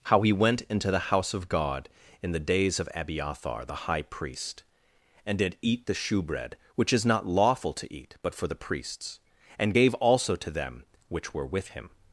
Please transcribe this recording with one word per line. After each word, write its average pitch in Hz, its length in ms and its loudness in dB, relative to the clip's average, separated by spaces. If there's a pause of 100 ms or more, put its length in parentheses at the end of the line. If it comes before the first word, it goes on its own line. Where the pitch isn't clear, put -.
How 104 180 6
he 107 120 6
went 113 300 4
into 98 280 0
the 92 80 2
house - 340 0
of 92 160 -6
God 71 400 -2 (320)
in 90 100 -4
the 82 80 -2
days 92 400 2
of 87 140 -4
Abiathar 73 720 -6
the 73 200 -10
high 80 160 -2
priest, - 640 -10 (640)
and 101 120 -2
did 95 240 0
eat 117 240 0
the 101 80 -2
shewbread, 76 640 -4 (200)
which - 180 2
is 113 120 2
not 113 200 2
lawful 95 480 2
to - 200 -10
eat - 280 -16
but - 140 -2
for - 120 -4
the 73 80 -4
priests, - 640 -8 (400)
and 104 160 0
gave 120 220 6
also 120 420 4
to - 140 -8
them 65 340 -8 (240)
which - 260 -6
were 69 120 -4
with 95 220 -4
him?" - 220 -14 (220)